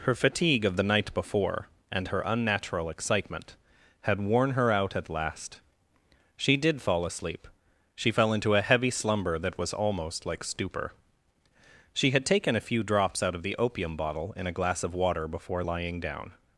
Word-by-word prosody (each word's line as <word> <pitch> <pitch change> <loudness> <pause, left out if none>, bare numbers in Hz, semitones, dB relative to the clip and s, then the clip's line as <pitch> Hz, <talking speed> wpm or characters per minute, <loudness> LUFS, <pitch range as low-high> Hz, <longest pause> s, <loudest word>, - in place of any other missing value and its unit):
Her 125 - +2
fatigue 135 -1 +3
of 95 -3 +1
the 100 0 +2
night 105 -1 +3
before, - - -1 0.2
and 95 -1 -2
her 95 0 -2
unnatural 105 -6 0
excitement, 80 - -3 0.5
had 100 -2 +1
worn 120 +7 +3
her 125 -3 +3
out 100 -2 +1
at - - -5
last. 80 -1 -5 0.7
She 135 0 +4
did 155 -2 +2
fall 85 -6 +1
asleep; - - -7 0.5
she 115 - +1
fell 110 0 +4
into 105 0 +2
a 100 +1 +4
heavy 125 +1 +5
slumber 105 -8 0
that 85 +1 -5
was 85 0 -2
almost 95 -6 -2
like - - -5
stupor. - - -5 1.0
She 140 - +4
had 135 0 +3
taken 195 - +3
a 105 - -2
few 115 -1 +1
drops 100 -3 +1
out 90 0 0
of 85 - -9
the 100 - -2
opium 95 -9 -1
bottle 75 0 -5
in 90 0 -6
a 85 - -6
glass 90 -2 0
of 90 - -4
water 90 -3 0
before 90 +2 -5
lying 85 0 -4
down. - - -7
100 Hz, 180 wpm, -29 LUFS, 90-115 Hz, 1.0 s, heavy